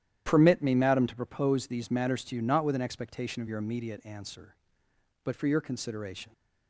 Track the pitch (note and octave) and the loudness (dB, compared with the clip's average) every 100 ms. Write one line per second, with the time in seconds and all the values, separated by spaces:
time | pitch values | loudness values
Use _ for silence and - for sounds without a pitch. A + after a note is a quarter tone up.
0 | _ _ - D#3+ E3 F3 C#3+ B2+ C3 C3 | _ _ 2 8 8 6 2 4 4 4
1 | A#2+ A2 A#2+ - C#3 C3+ - A#2+ A#2 B2 | 2 -2 -10 -2 0 0 -2 -8 -2 -2
2 | B2+ B2 - B2 A2+ D3+ D3+ C3+ B2 - | 0 -2 -4 -4 0 2 0 -2 -4 -8
3 | A#2+ - B2 - A2+ G#2+ G#2+ A#2+ A#2 G#2 | -10 -8 -8 -6 -6 -6 -4 -4 -6 -10
4 | G#2+ G#2 G2 - - _ _ _ _ _ | -12 -12 -12 -16 -20 _ _ _ _ _
5 | _ _ - B2 D3 D3+ D3 B2 - G#2+ | _ _ -8 -2 0 0 -2 -8 -6 -8
6 | G2+ F#2+ - _ _ _ | -10 -12 -16 _ _ _